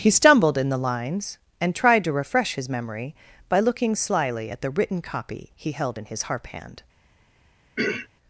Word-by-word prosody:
He 215 Hz, -, +6 dB
stumbled 215 Hz, -, +8 dB
in 135 Hz, 0 st, 0 dB
the 130 Hz, -1 st, -1 dB
lines 130 Hz, +10 st, -4 dB, 0.2 s
and 175 Hz, 0 st, -1 dB
tried 235 Hz, -2 st, +6 dB
to 160 Hz, -, 0 dB
refresh 165 Hz, -, 0 dB
his 135 Hz, -2 st, -6 dB
memory 120 Hz, +1 st, -7 dB, 0.4 s
by 185 Hz, -, +4 dB
looking 235 Hz, 0 st, +1 dB
slyly 125 Hz, -, -1 dB
at -, -, -11 dB
the 135 Hz, -, -4 dB
written 195 Hz, +4 st, -1 dB
copy 165 Hz, -, -10 dB
he 155 Hz, -, -7 dB
held 130 Hz, -7 st, -5 dB
in 110 Hz, -, -10 dB
his 110 Hz, 0 st, -5 dB
harp -, -, -6 dB
hand. -, -, -15 dB
150 Hz, 175 wpm, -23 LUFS, 125-205 Hz, 0.4 s, stumbled